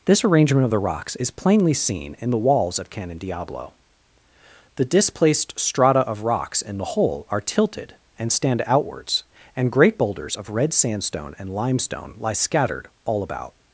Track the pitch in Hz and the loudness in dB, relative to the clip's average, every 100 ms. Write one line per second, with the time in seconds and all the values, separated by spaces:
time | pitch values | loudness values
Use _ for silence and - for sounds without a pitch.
0 | - 202 220 160 151 135 127 104 95 76 | 0 0 4 4 6 4 4 2 0 -4
1 | - - - - 185 214 175 135 - 87 | -8 -6 -8 -2 2 4 4 0 -2 -4
2 | 71 - 117 120 117 139 90 87 87 - | -8 -6 -2 2 2 2 2 -4 -8 -10
3 | 90 82 95 87 85 64 - _ _ _ | -10 -8 -8 -8 -8 -10 -12 _ _ _
4 | _ _ _ _ - - _ - 127 180 | _ _ _ _ -20 -20 _ -4 2 2
5 | - - 156 151 - - - - 131 131 | 2 2 2 2 -4 -6 -4 4 6 6
6 | 127 104 110 110 69 - 107 101 92 - | 0 -2 -2 -2 -2 -6 -4 -6 -4 0
7 | 147 71 - 104 - - 214 - - - | 0 0 -4 -4 0 0 0 -2 -14 -18
8 | _ - 117 - 143 117 110 135 151 135 | _ -8 -4 0 0 0 4 2 2 -10
9 | - - - _ - - 127 127 185 220 | -4 -6 -6 _ -12 -2 0 6 4 6
10 | 110 85 71 - 104 107 151 - 127 107 | -2 0 -8 -10 -4 -2 0 2 0 -2
11 | - 82 71 - 98 98 123 127 - 65 | -4 -8 -8 -10 -8 -4 0 0 -2 -8
12 | 69 107 113 107 - 160 127 65 - _ | -10 -6 -4 -2 0 2 0 -2 -12 _
13 | - 107 85 64 62 _ _ | -2 -2 -2 -8 -10 _ _